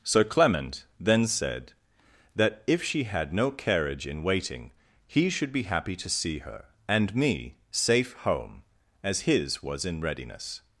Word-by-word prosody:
Sir - - +6
Clement 65 0 +3
then 110 +1 +5
said, 110 - -2 0.6
that 110 0 +2
if 170 +1 +3
she 150 -3 0
had 80 - -4
no 125 +8 +2
carriage 70 - -1
in 75 +2 -7
waiting, 90 -10 -2 0.3
he 160 +6 +3
should 155 -7 -2
be 135 -2 -1
happy 85 -2 -3
to 90 +1 -9
see 85 -4 0
her - - -14 0.2
and 105 0 +2
me 95 - 0
safe 125 +2 +3
home, - - -3 0.4
as - - 0
his 70 -1 +1
was 70 0 -5
in 85 -3 -5
readiness. 65 -7 -6
95 Hz, 155 wpm, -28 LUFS, 70-120 Hz, 0.6 s, Sir